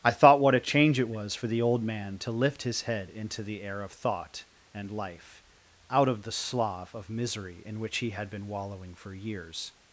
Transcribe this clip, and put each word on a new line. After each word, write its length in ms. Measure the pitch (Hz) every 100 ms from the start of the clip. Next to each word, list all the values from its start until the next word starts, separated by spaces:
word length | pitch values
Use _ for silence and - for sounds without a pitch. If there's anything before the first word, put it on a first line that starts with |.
I 60 | 123
thought 280 | - 143 143
what 160 | 139
a 40 | 127
change 400 | - 147 151 127
it 100 | 117
was 260 | 110 104
for 100 | -
the 160 | 117 117
old 220 | 117 120
man 340 | 110 107 98 98
to 120 | -
lift 320 | 113 135 139
his 180 | 123 113
head 280 | - 110 95
into 340 | 107 110 -
the 200 | 104 104
air 200 | 101 101
of 80 | 98
thought 540 | - 120 92 - - - _ _
and 180 | 104 101
life, 520 | 107 98 85 - - - _ _ _ -
out 160 | 131 131
of 160 | 110
the 80 | 107
slough 640 | - - 123 110 92 90
of 140 | 113 92
misery 540 | 113 120 107 95 87
in 160 | - 107
which 160 | 110 -
he 140 | 120
had 200 | 98 104
been 160 | 104 101
wallowing 480 | 101 101 98 90
for 180 | 87 101
years. 600 | 95 107 101 82 80 - _ _